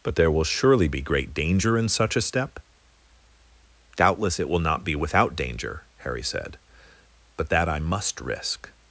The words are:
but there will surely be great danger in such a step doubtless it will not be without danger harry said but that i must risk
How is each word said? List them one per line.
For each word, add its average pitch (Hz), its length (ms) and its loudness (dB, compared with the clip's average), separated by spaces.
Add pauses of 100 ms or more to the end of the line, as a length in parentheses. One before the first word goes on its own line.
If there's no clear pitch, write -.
but - 120 -2
there 82 160 6
will 78 120 2
surely 120 440 4
be 69 140 -2
great 71 320 -2
danger 95 440 2
in 113 100 0
such 110 280 0
a 117 100 0
step 131 340 -4 (1400)
doubtless 92 420 2
it 76 100 -2
will 85 100 2
not 80 240 0
be 78 120 -2
without 80 400 0
danger 60 520 -8 (100)
harry 62 260 -8
said - 340 -8 (800)
but 82 120 -4
that 82 200 2
i 78 80 0
must 85 420 -2
risk - 520 -6 (180)